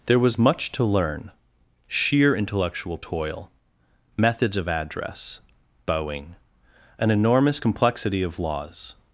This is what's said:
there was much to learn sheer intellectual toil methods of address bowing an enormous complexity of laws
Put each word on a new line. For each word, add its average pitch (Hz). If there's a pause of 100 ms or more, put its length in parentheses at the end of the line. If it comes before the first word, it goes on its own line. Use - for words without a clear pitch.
there 123
was 120
much 127
to 127
learn 90 (540)
sheer 143
intellectual 92
toil 82 (680)
methods 113
of 87
address - (460)
bowing 78 (640)
an 110
enormous 120
complexity 110
of 87
laws 78 (180)